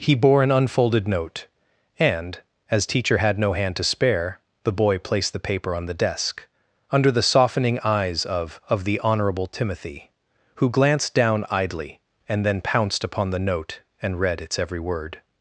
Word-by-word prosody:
He 150 Hz, -, +4 dB
bore 140 Hz, +2 st, +6 dB
an 130 Hz, -, +3 dB
unfolded 125 Hz, -5 st, +2 dB
note 85 Hz, -6 st, -4 dB, 0.5 s
and, 85 Hz, +2 st, +1 dB, 0.3 s
as 105 Hz, -4 st, +2 dB
Teacher 115 Hz, -4 st, +2 dB
had 105 Hz, -2 st, +2 dB
no 105 Hz, -2 st, +1 dB
hand 95 Hz, -2 st, -2 dB
to -, -, -3 dB
spare, 90 Hz, +3 st, +1 dB, 0.2 s
the 115 Hz, -, 0 dB
boy 105 Hz, -1 st, +2 dB
placed 95 Hz, +1 st, -2 dB
the 100 Hz, -, -7 dB
paper 95 Hz, -2 st, -3 dB
on 85 Hz, 0 st, -6 dB
the 90 Hz, -1 st, -8 dB
desk -, -, -2 dB, 0.5 s
under 135 Hz, 0 st, +5 dB
the 120 Hz, -4 st, +3 dB
softening 125 Hz, -1 st, +3 dB
eyes 95 Hz, -6 st, 0 dB
of 85 Hz, -3 st, -5 dB
of 105 Hz, -5 st, 0 dB
the 105 Hz, +1 st, -1 dB
Honorable 100 Hz, -4 st, 0 dB
Timothy, 70 Hz, -, -7 dB, 0.4 s
who 130 Hz, -2 st, +1 dB
glanced 140 Hz, +2 st, +2 dB
down 110 Hz, -4 st, +3 dB
idly 95 Hz, -3 st, -3 dB, 0.3 s
and 105 Hz, -1 st, -1 dB
then 100 Hz, -2 st, +1 dB
pounced 105 Hz, 0 st, 0 dB
upon 105 Hz, -3 st, -3 dB
the 90 Hz, -, -2 dB
note 90 Hz, -4 st, -4 dB, 0.2 s
and 95 Hz, -2 st, -4 dB
read 90 Hz, -3 st, 0 dB
its 80 Hz, -, -5 dB
every 90 Hz, -, -4 dB
word. 80 Hz, -2 st, -6 dB
100 Hz, 175 wpm, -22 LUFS, 90-115 Hz, 0.5 s, bore